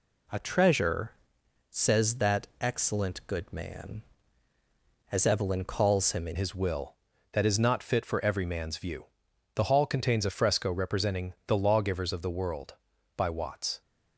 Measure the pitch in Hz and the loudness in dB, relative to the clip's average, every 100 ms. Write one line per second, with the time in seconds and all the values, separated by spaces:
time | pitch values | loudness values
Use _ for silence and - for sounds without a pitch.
0 | _ _ _ 104 - - 185 151 85 85 | _ _ _ -8 -2 4 6 6 2 0
1 | 110 _ _ _ _ _ _ - - 110 | -6 _ _ _ _ _ _ -2 2 4
2 | 110 120 104 101 - _ 123 - - 104 | 2 2 2 2 -2 _ -4 -2 -2 0
3 | 98 - - 90 - 82 90 90 95 107 | -2 -4 -4 -4 -4 -8 -8 -10 -10 -12
4 | - _ _ _ _ _ _ _ _ _ | -14 _ _ _ _ _ _ _ _ _
5 | _ 98 110 104 98 92 92 - 104 101 | _ 0 2 2 0 -2 -4 0 2 4
6 | - 90 82 82 95 92 92 73 69 _ | 0 -2 -6 -4 -4 0 -2 -2 -6 _
7 | _ _ _ - 104 101 117 123 - 120 | _ _ _ 0 2 4 2 2 0 -2
8 | - 107 104 98 87 85 80 - 92 76 | 0 0 0 0 -2 -4 -6 -6 -6 -8
9 | - _ _ _ _ - 107 139 147 135 | -12 _ _ _ _ -4 2 2 2 0
10 | 127 117 98 - 110 - 98 90 92 101 | 2 2 0 2 2 2 -2 -2 -2 0
11 | 101 92 92 - - 104 101 110 101 90 | 0 -2 -6 -10 0 2 4 2 2 -2
12 | 87 90 90 87 92 76 67 - _ _ | -2 -2 -4 -2 -2 -4 -10 -20 _ _
13 | _ - 90 82 69 - - - _ _ | _ -2 -2 -2 -6 -6 -8 -8 _ _
14 | _ | _